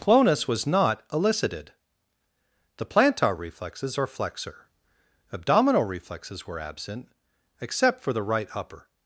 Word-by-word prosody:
Clonus 215 - +5
was 115 -3 -1
not 145 - +2
elicited. 215 +8 -1 1.0
The - - -7
plantar 265 - +4
reflexes 105 - -8
are 135 - 0
flexor. - - -8 0.6
Abdominal 225 - +4
reflexes 95 -5 -10
were 85 - -8
absent, 80 +10 -10 0.5
except 255 -1 +2
for 135 - -3
the 110 -4 -3
right 110 -1 -2
upper. - - -10
125 Hz, 120 wpm, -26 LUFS, -, 1.0 s, Clonus